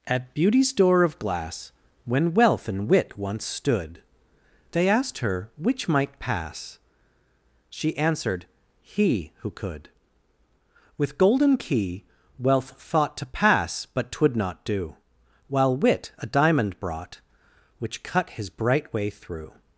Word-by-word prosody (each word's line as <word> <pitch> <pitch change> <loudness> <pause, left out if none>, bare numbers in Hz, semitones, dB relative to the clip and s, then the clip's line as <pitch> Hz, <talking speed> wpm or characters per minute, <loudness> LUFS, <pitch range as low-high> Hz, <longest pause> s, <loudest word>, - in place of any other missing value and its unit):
At 125 0 -2
Beauty's 255 - +4
door 180 -5 +6
of 165 -4 0
glass, 85 -8 -5 0.3
When 140 +8 +1
Wealth 235 - +5
and 100 0 -4
Wit - - +3
once 100 +2 -5
stood, 80 +1 -2 0.7
They 175 +3 +2
asked 255 +6 +2
her 100 -1 -3
'which 250 - -1
might 140 -3 +1
pass?" - - -6 0.9
She 155 - -3
answered, 150 - -1 0.3
"he, 175 - -1
who - - -6
could." 75 - -10 1.1
With 145 -1 -3
golden 265 +7 +5
key 100 - -3 0.3
Wealth 135 +1 +1
thought 155 -3 0
To - - -7
pass 210 - +2
but - - -3
'twould 150 -6 +2
not 90 -6 -3
do: 90 -9 -4 0.5
While 135 -1 +2
Wit 245 - +1
a - - -9
diamond 140 - +2
brought, 90 -2 -8 0.6
Which - - -7
cut 185 -1 -1
his 105 -4 -8
bright 125 +7 -1
way 105 -2 -2
through. 85 -6 -12
130 Hz, 135 wpm, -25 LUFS, -, 1.1 s, door